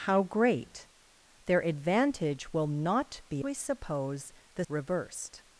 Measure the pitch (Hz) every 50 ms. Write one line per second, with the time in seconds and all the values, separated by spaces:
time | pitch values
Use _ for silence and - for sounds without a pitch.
0 | - - 190 196 196 180 - 214 233 247 202 123 - - - - - - _ _
1 | _ _ _ _ _ _ _ _ - - 180 180 - 170 160 143 139 170 185 226
2 | 269 285 269 - 165 151 143 135 - - - 160 151 151 147 147 151 170 202 254
3 | 294 - - - - - 156 139 135 277 285 - - - 277 - - - 156 143
4 | 135 135 139 139 - - - - _ _ _ - 175 - 143 151 139 143 180 170
5 | 120 - - - - - - - - _ _